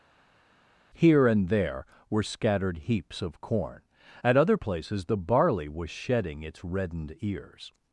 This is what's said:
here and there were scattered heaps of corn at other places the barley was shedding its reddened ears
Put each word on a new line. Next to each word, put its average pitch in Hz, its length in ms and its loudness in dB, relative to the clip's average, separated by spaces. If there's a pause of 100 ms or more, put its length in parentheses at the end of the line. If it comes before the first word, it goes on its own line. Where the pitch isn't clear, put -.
(920)
here 151 340 6
and 104 220 4
there 82 360 0 (240)
were 107 140 0
scattered 95 560 -2
heaps 98 420 -4
of 87 200 -8
corn 87 400 -4 (420)
at 123 140 4
other 185 200 4
places 92 500 -4
the 113 120 0
barley 104 520 0
was 80 220 -8
shedding 85 520 -4
its 78 220 -12
reddened 85 560 -4
ears - 520 -8 (200)